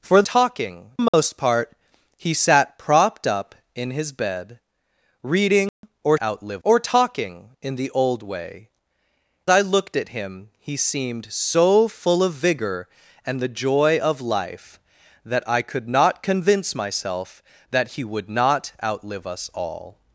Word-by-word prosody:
For 195 +3 +6
talking 205 - 0
most 165 -10 +3
part, 120 -3 +1 0.5
he 165 -2 -2
sat 140 -2 +5
propped 195 +9 +3
up 100 0 -2 0.2
in 125 +1 -6
his 150 +1 -4
bed, 105 -1 -6 0.6
reading 200 +7 +1 0.2
or 155 +1 +4
outlive, 105 -2 -6
or 225 +3 +6
talking 235 - 0
in 135 -1 -6
the 130 +1 -5
old 125 -4 0
way; 100 -4 -11 0.8
I 185 +2 +8
looked 195 -1 0
at - - -2
him 100 -2 -10
he 145 -1 -9
seemed 120 -6 -1
so 190 - +4
full 175 -1 +1
of 185 - +1
vigor 125 - -2 0.4
and 125 0 -4
the 125 -1 -3
joy 140 +6 +2
of 155 -4 -1
life 115 -3 -5 0.5
that 125 +2 -2
I 120 0 +1
could 125 -2 -8
not 135 +8 +3
convince 190 0 +2
myself 95 -2 -5 0.3
that 125 -2 +1
he 140 - -7
would 105 -1 -7
not 125 +5 +1
outlive 105 -3 -6
us 90 -1 -7
all. - - -9
130 Hz, 145 wpm, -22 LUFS, 110-175 Hz, 0.8 s, I